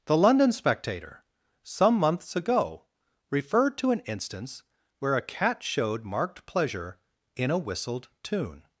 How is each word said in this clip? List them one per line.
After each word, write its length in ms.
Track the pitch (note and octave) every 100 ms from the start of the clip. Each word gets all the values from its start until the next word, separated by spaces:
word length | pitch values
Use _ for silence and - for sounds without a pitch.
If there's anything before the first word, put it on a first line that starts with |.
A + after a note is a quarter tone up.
The 120 | - D#3
London 340 | G3+ C4+ C#4
Spectator 720 | A3 C#3+ A2+ - F#2 D#2 - _ _ _ _
some 320 | - - G3+
months 420 | A3+ D#3 F3 -
ago 500 | F3+ E3+ A#3+ F#2 D#2+ _ _ _ _ _
referred 480 | C#3 C#3 A3+ C4+ C#4
to 140 | C4
an 80 | A#3
instance 640 | - G#2+ - F#2+ B2+ - _ _ _ _
where 180 | C3+
a 60 | C3
cat 400 | - - G#3 A#3+
showed 420 | - - A2 A2+
marked 440 | A2 G#2 F3+ - -
pleasure 520 | F#3 D3+ F#2+ F2 - _ _ _
in 160 | - B2+
a 60 | F3
whistled 520 | B2+ F2 - B2 - _
tune. 400 | - G#3 A2 D2 _ _